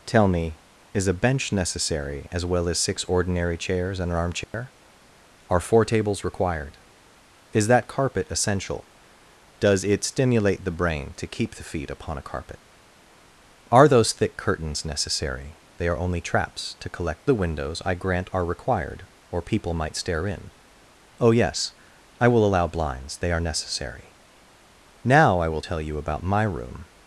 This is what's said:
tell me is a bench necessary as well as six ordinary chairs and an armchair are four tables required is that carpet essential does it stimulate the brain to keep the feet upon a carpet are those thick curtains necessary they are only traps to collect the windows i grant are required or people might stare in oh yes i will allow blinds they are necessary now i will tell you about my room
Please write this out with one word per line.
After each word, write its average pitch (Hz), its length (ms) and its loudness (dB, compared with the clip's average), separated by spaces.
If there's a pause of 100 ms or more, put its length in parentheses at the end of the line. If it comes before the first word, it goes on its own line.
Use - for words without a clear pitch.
tell 110 220 4
me 82 340 0 (320)
is 95 140 0
a 95 60 2
bench 123 380 0
necessary 76 800 -4
as 87 140 -4
well 87 220 0
as 85 120 0
six - 260 -2
ordinary 87 520 0
chairs 92 420 -4
and 87 120 -2
an 85 60 0
armchair 87 560 -6 (760)
are 90 100 4
four 110 260 4
tables 107 380 0
required 87 560 -4 (760)
is 107 140 2
that 120 200 4
carpet 131 420 -2
essential - 600 -4 (680)
does 98 240 4
it 98 200 2
stimulate 113 640 2
the 92 60 -2
brain 82 460 -2
to - 100 -10
keep - 280 -6
the - 80 -16
feet 69 280 -8
upon 73 260 -8
a 67 60 -10
carpet - 360 -12 (1120)
are 131 160 10
those 123 260 4
thick - 240 -2
curtains 80 480 -4
necessary 71 720 -6 (200)
they 87 100 -2
are 85 100 0
only 87 240 -2
traps - 580 -4
to - 100 -12
collect - 380 -4
the 143 100 6
windows 82 500 -2
i 92 100 0
grant 90 380 -2
are 92 120 0
required 87 640 -4 (240)
or 87 120 -4
people 101 300 -2
might 80 240 -4
stare 85 300 -4
in - 240 -8 (680)
oh 120 120 6
yes 113 420 0 (460)
i 123 100 6
will 117 160 6
allow 92 220 4
blinds 73 500 -4
they 87 140 -2
are 85 100 0
necessary - 720 -6 (880)
now 123 380 6
i 82 80 2
will 78 140 -2
tell 82 200 -4
you 76 180 -4
about 73 260 -4
my 101 180 2
room 78 440 -6 (200)